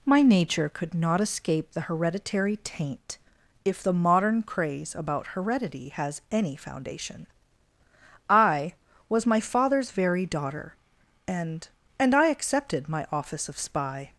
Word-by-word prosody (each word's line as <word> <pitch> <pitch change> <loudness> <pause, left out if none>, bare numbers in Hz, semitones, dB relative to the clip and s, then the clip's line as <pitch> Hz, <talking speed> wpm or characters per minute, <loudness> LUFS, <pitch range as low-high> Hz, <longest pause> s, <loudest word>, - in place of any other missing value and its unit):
My 280 +1 +7
nature 175 - +5
could 165 +3 -8
not 165 +1 +2
escape 175 -7 -1
the 160 - -4
hereditary 190 +6 -1
taint, 145 -8 -7 0.5
if 195 -1 -2
the 190 - +1
modern 185 +6 +4
craze 155 -6 -4
about 150 -4 -4
heredity 185 - -4
has 145 -1 -5
any 205 -11 0
foundation. 135 -3 -10 1.0
I 190 -7 +6 0.4
was 225 +1 +1
my 220 -1 +4
father's 265 +3 +2
very 185 -1 0
daughter, 150 -3 -6 0.5
and 170 -2 -5 0.3
and 265 +1 +5
I 305 +3 +7
accepted 280 - -1
my 155 0 -4
office 150 0 -4
of 145 - -14
spy. 140 -2 -5
175 Hz, 130 wpm, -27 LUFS, 150-215 Hz, 1.0 s, My